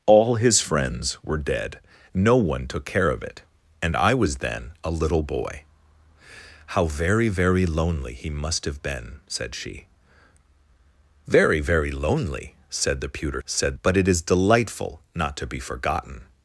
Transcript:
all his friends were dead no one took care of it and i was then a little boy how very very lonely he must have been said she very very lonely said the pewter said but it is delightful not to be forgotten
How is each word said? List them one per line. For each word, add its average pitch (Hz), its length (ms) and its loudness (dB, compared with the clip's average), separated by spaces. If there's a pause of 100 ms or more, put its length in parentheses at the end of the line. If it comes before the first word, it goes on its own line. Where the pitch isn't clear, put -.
all 110 300 8
his 110 260 4
friends 65 600 -2
were 78 140 -4
dead 69 420 -6 (340)
no 107 220 4
one 69 320 0
took 80 180 -8
care 92 240 0
of 57 140 -4
it - 200 -14 (380)
and 85 140 -2
i 95 180 4
was 87 240 2
then 60 340 -6 (120)
a 80 80 -4
little 78 320 0
boy 65 400 -6 (1040)
how 92 180 2
very 90 440 2
very 92 360 4
lonely 80 480 0
he 69 160 -8
must 73 360 -4
have 71 160 -6
been 65 460 -8
said - 280 -8
she - 320 -12 (1400)
very 139 320 4
very 73 320 0
lonely 73 640 -2 (140)
said 71 320 -4
the 69 80 -6
pewter 67 360 -6
said - 360 -4
but 92 160 4
it 92 100 4
is 87 140 4
delightful 95 800 0 (120)
not 73 240 -4
to 65 80 -8
be 64 140 -8
forgotten 64 640 -6 (180)